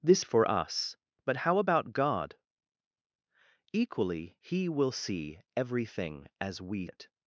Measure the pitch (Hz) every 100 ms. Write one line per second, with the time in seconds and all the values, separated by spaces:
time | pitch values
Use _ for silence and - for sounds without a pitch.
0 | 151 190 - 113 110 101 80 - - -
1 | _ _ - 131 165 190 190 165 117 110
2 | 143 104 73 - _ _ _ _ _ _
3 | _ _ _ _ _ _ _ 208 240 -
4 | 95 82 87 _ - 180 180 147 135 -
5 | - 90 76 76 _ - 123 123 113 -
6 | 85 73 76 _ 98 92 92 101 87 -
7 | - _